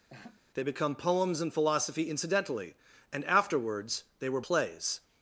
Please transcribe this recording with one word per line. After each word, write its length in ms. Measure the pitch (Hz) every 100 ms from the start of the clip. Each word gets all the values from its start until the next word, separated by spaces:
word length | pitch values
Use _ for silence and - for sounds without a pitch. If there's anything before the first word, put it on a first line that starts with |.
| _ - 233 - _
They 80 | -
become 320 | 135 135 151
poems 460 | 135 170 180 185 156
and 120 | 165
philosophy 580 | - 151 151 - 139 160
incidentally, 640 | 151 170 196 190 117 87 - - - _
and 140 | 143
afterwards: 760 | 151 190 196 156 113 104 110 - - _
they 100 | 131
were 120 | 131
plays. 640 | 120 170 107 82 - - _ _